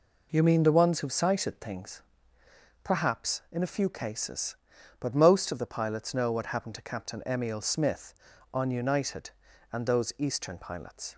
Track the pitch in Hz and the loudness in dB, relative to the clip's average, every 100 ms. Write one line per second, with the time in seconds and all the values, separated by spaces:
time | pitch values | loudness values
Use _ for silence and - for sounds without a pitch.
0 | _ _ _ 156 165 165 156 156 170 165 | _ _ _ 4 6 6 6 6 4 2
1 | 139 - 175 196 - - 113 92 98 - | -4 0 0 0 -2 -6 -10 -10 -12 -18
2 | _ _ _ _ _ - _ _ - 175 | _ _ _ _ _ -20 _ _ -4 0
3 | 156 113 - - _ 170 180 - 196 - | 0 -2 -6 -8 _ -4 -4 0 -2 -2
4 | 113 107 - - - - _ - - _ | -8 -6 -8 -6 -8 -10 _ -20 -20 _
5 | 123 135 160 190 - 131 120 - 110 110 | -2 6 8 8 2 -4 -6 -4 -2 -4
6 | - 131 120 113 110 117 117 107 - 117 | -4 -2 0 -2 -4 -6 -6 -14 -10 -10
7 | - 110 - 127 120 107 - - 147 87 | -8 -10 -4 -2 -2 -4 -4 0 0 -2
8 | - _ - - _ 131 131 123 123 139 | -10 _ -20 -20 _ -2 0 0 0 0
9 | 131 - - _ _ - _ 117 120 123 | -2 -8 -14 _ _ -20 _ -4 2 2
10 | 113 - 143 - - 90 - 87 67 - | 0 -2 -4 -4 -8 -12 -10 -10 -10 -14
11 | - | -14